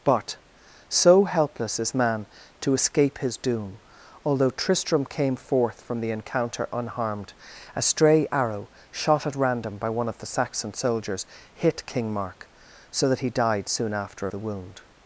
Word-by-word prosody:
But, - - +1 0.5
so 185 +3 +8
helpless 140 - -1
is 115 0 -1
man 115 -5 0 0.3
to 140 - +1
escape 140 +1 +3
his 130 -5 -2
doom, 110 -5 -4 0.5
although 135 -3 +3
Tristram 165 -1 +1
came 135 -2 -1
forth 125 -4 -1
from 120 -1 -6
the 115 0 -3
encounter 120 +2 -4
unharmed, 115 -4 -5 0.4
a - - -3
stray 155 -1 +6
arrow 115 -7 -2 0.2
shot 155 0 +1
at 150 -2 -3
random 120 -6 -1
by 110 +2 -3
one 115 +1 -2
of 110 - -8
the - - -12
Saxon 115 -3 -2
soldiers 110 -6 -2 0.3
hit 165 -2 0
King 115 -5 -4
Mark, 100 -2 -7 0.4
so 140 - +2
that 130 - +1
he 130 - -2
died 115 -5 0
soon 115 -3 0
after 100 -1 -5
the 100 - -8
wound. 100 -3 -9
120 Hz, 160 wpm, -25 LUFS, 110-135 Hz, 0.5 s, so